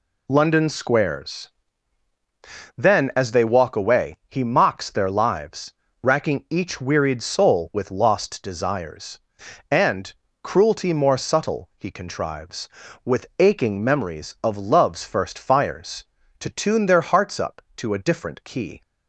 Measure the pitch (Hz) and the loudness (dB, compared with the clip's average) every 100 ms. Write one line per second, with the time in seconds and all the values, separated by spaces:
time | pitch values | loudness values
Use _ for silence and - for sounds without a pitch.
0 | _ _ - 139 160 156 156 - - 117 | _ _ 0 2 4 2 0 -4 0 2
1 | 92 71 - - - _ _ _ _ _ | 2 -4 -10 -16 -18 _ _ _ _ _
2 | _ _ _ _ - - - - 156 196 | _ _ _ _ -20 -20 -20 2 4 4
3 | 135 127 123 120 113 123 123 110 98 120 | 4 0 2 2 4 4 4 0 2 2
4 | 76 78 _ 135 120 135 180 - - - | 0 -10 _ -6 0 4 2 0 -6 -2
5 | 95 98 117 87 73 - - _ _ _ | 0 0 0 -2 -10 -16 -18 _ _ _
6 | 123 139 - 139 _ 165 180 - 131 151 | 0 2 0 -4 _ -4 -4 -6 0 2
7 | 139 123 - - 190 95 80 101 95 98 | 2 -2 -4 2 4 4 0 -6 -6 0
8 | 113 101 - - 98 82 92 98 80 - | 2 2 -4 -12 -12 -6 -4 -4 -8 -14
9 | - - _ _ - - _ 156 185 98 | -18 -18 _ _ -20 -20 _ 0 0 -2
10 | 92 _ _ _ - 180 220 202 180 156 | -10 _ _ _ -2 2 2 2 -2 0
11 | 139 131 - 160 - 67 - _ 101 - | 2 0 0 -2 -2 -8 -10 _ -12 -12
12 | 87 - 82 76 82 - - - - - | -12 -6 -6 -6 -12 -16 -16 -20 -20 -12
13 | - 123 - - 190 208 117 98 117 147 | -2 -2 -2 2 2 4 -2 -2 0 0
14 | 92 78 76 - 113 101 101 160 117 85 | -2 -8 -14 -4 -4 -4 2 4 2 -2
15 | - 104 92 - - 135 104 73 - - | -4 -4 -4 -8 0 2 2 -6 -14 -16
16 | - _ _ _ - - 202 226 196 175 | -16 _ _ _ -10 -4 0 0 4 2
17 | - 180 196 - 92 - _ - 113 101 | 4 0 0 -4 -6 -8 _ -8 -4 -2
18 | 165 160 82 69 - 135 90 73 _ _ | -2 -2 -6 -12 -10 -8 -8 -12 _ _